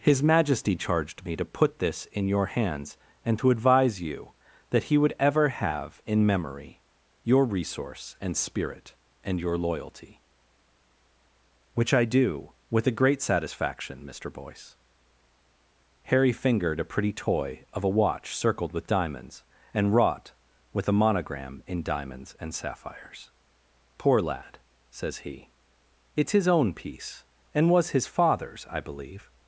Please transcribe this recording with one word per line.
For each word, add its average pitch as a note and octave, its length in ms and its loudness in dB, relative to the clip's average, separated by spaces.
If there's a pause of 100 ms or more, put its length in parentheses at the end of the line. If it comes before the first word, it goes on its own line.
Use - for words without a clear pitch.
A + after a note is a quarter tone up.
His C#3 220 4
Majesty D3 520 4
charged E2 500 -2
me E2+ 100 -4
to E2 100 -4
put - 320 0
this E2+ 300 -4
in G2 200 -4
your G2 200 2
hands D#2 500 -4 (260)
and A2+ 160 0
to C3 140 2
advise B2 500 2
you D2+ 320 -8 (380)
that A2+ 140 2
he D3 120 2
would D3 220 4
ever D3 300 2
have D2+ 580 -4
in G#2+ 180 4
memory C#2+ 580 -2 (400)
your C3 220 4
resource E2+ 760 -6
and F2+ 160 -4
spirit - 580 -6 (300)
and F#2 160 -2
your E2+ 180 -2
loyalty. - 640 -6 (1500)
Which A#2 180 2
I B2 120 6
do A2+ 480 0 (180)
with A2+ 160 2
a B2 60 2
great C3 280 2
satisfaction, D2+ 840 -4
Mister - 260 -10
Boyce." - 460 -16 (1300)
Harry C3 280 4
fingered F#2+ 480 0
a D#2+ 120 -4
pretty G#2 200 0
toy D2 640 -4
of F#2+ 100 -4
a G2 120 0
watch F#2+ 420 0
circled F2+ 360 -2
with E2 140 -6
diamonds, D2+ 560 -4 (320)
and G2+ 180 2
wrought G#2+ 400 2 (400)
with - 140 -2
a G2+ 60 2
monogram D2+ 760 0
in F2 160 -4
diamonds C2+ 560 -6
and D#2+ 160 -10
sapphires. - 800 -12 (640)
"Poor C3 240 4
lad," C#2+ 400 -8 (300)
says - 280 -8
he. C2+ 320 -14 (640)
"It's D3 160 -2
his F#3+ 160 2
own D3+ 260 4
piece - 520 -14 (280)
and D#3 160 4
was F3 200 4
his - 180 0
father's, A#2 640 0
I D#2+ 80 -4
believe. C#2+ 500 -10 (200)